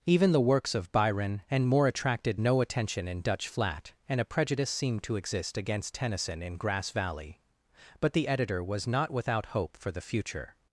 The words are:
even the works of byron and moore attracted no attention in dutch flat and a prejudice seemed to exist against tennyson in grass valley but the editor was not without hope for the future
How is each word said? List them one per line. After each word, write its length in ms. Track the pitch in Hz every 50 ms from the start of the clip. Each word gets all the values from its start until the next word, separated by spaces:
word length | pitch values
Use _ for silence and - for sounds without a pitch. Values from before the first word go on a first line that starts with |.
| _
even 240 | 170 180 170 190 190
the 100 | 165 143
works 320 | 120 123 135 135 - - -
of 180 | 113 87 -
byron 520 | - 110 104 110 101 101 101 98 101 101 - _
and 160 | 135 135 127
moore 180 | 127 131 143 143
attracted 560 | 131 - - - 135 120 - - 123 101 107
no 220 | 110 120 131 131
attention 480 | 123 - - 131 110 101 - 104 87 90
in 120 | 90 90
dutch 280 | 87 113 98 - - -
flat 440 | - - 110 92 78 78 _ - _ _ _
and 140 | - 135 123
a 40 | 110
prejudice 460 | _ - 160 156 - 143 123 139 -
seemed 320 | - - 147 127 117 104 -
to 140 | - 113
exist 400 | 101 87 - - 95 82 - -
against 360 | - 98 113 107 104 - - -
tennyson 480 | - 131 117 104 92 - - 82 82
in 140 | 87 87 87
grass 360 | 87 - 107 98 98 92 -
valley 500 | - 110 95 92 78 73 76 78 85 _ _ _ _ _ _ _ _ - - - - -
but 140 | - 147 -
the 160 | 170 139 135
editor 340 | 139 127 127 - 95 90 90
was 240 | 92 104 104 95
not 240 | 120 117 131 156 -
without 360 | 147 123 - - 117 110 -
hope 280 | - - 110 87 - -
for 160 | - - 101
the 100 | 85 90
future 540 | - - - 110 98 - - 76 60 - - _ _ _